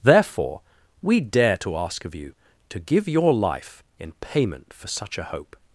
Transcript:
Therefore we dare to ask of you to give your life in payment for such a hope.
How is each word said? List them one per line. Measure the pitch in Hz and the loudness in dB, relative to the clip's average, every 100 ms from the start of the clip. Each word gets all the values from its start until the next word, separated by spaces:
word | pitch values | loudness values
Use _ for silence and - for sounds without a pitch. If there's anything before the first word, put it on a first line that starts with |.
Therefore | 120 190 - - 67 69 _ _ _ _ | 8 6 4 -4 -6 -8 _ _ _ _
we | 185 233 | 0 0
dare | 113 123 117 92 | 2 2 4 2
to | - 80 | -2 -4
ask | 85 - | -6 -8
of | - | -12
you | 82 71 _ _ _ _ | -12 -14 _ _ _ _
to | 92 | -14
give | 82 180 208 | 0 0 2
your | 156 170 | 2 2
life | 120 95 69 - - _ _ | 2 0 -2 -10 -20 _ _
in | 82 - | -16 -14
payment | - 151 117 69 _ | -4 -2 -2 -4 _
for | - - | -18 -12
such | - 101 - | -10 -10 -10
a | |
hope. | 80 76 73 - _ | -10 -10 -12 -20 _